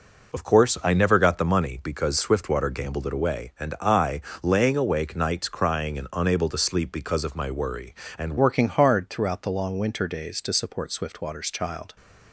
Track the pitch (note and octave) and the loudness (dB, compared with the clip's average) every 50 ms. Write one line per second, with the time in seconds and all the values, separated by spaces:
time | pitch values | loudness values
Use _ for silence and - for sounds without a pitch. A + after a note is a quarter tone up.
0 | _ - - - - _ - - - - A2 G#2+ A#2+ B2+ - - - F2+ F2+ F2+ | _ -20 -20 -20 -16 _ -12 -10 0 6 8 8 8 6 2 0 0 2 4 4
1 | G2+ G2 G#2+ F#2+ F#2 F2 E2+ - E2+ E2+ F#2+ F#2+ E2 C#2 B1+ C2 - D#2+ C#2+ - | 4 6 6 6 6 4 4 2 2 2 2 2 2 0 -6 -8 -8 -8 -4 -2
2 | D#2+ D2 C#2+ - - - A2 G2+ - - D#2 C#2+ C#2+ C#2 C2 - - C#2 C#2 C#2+ | -2 0 0 -2 2 2 2 2 2 0 0 0 0 -2 -4 -4 -6 -4 -4 -4
3 | C2 C#2+ - C#2 D#2+ F2 C#2+ A#1 A#1+ B1+ _ - D2+ D#2 - - - G#2 A2 F#2+ | -4 -4 -2 0 -2 -2 -2 -4 -8 -12 _ -10 -8 -8 -8 -2 2 4 4 4
4 | E2 C#2 C2+ D2+ - - - - - F2 F#2+ G2 A#2+ B2+ C3+ C#3+ C3+ G#2 D#2+ D#2 | 4 0 -2 -6 -8 -12 -14 -4 0 2 4 4 4 2 2 2 0 2 0 0
5 | D#2+ D2 - E2+ E2 D#2 F2 F2+ - - - - F#2+ E2+ D#2+ D#2 D#2 D2+ D2+ C#2 | -2 -4 -2 -2 0 0 0 -4 -4 -10 -2 0 0 0 0 0 -2 -4 -4 -6
6 | C2 - - F2 F2 F2+ F2+ F2 E2+ D#2 - D2+ - - - F2+ E2 D2 - D#2 | -8 -6 -2 0 2 2 4 2 2 0 0 -2 -4 -2 0 -2 -2 -2 -6 -8
7 | C#2+ - F2 D#2 D2+ D2+ C#2 D#2+ C#2+ C2+ C2+ C#2+ C#2+ C2 B1 A#1+ B1 - - - | -4 -2 -2 -2 -2 -4 -6 -6 -6 -4 -4 -4 -4 -4 -4 -8 -12 -14 -18 -18
8 | - - - - D#2+ D#2+ D2+ A#2 C3+ B2+ - - A#2+ A2 - - C#3+ C3+ A#2 G2 | -16 -16 -10 -8 -6 -4 2 4 4 4 4 2 0 2 4 4 6 6 4 2
9 | F#2 _ - - A2 F#2+ F2+ - - G2+ F#2+ F#2+ F#2+ F#2+ F#2+ F#2+ G#2 G#2+ G#2+ - | 0 _ -4 -2 -2 -2 -2 -2 -4 -4 -2 -2 -2 -2 -2 -2 -2 -2 -2 -2
10 | G2 E2+ E2+ D#2+ D#2 E2 F2 - - - - - - - - - D#2+ - - - | -4 -2 -2 -6 -6 -8 -10 -8 -6 -2 -2 -2 -4 -4 -6 -8 -6 -6 -6 -8
11 | E2+ D#2+ - - - D#2 D#2 D#2 - - - - F2+ E2+ E2 E2 - - - - | -8 -8 -8 -8 -8 -8 -8 -8 -8 -8 -6 -6 -6 -6 -6 -10 -12 -14 -18 -20
12 | - - - - - - | -20 -20 -20 -20 -20 -20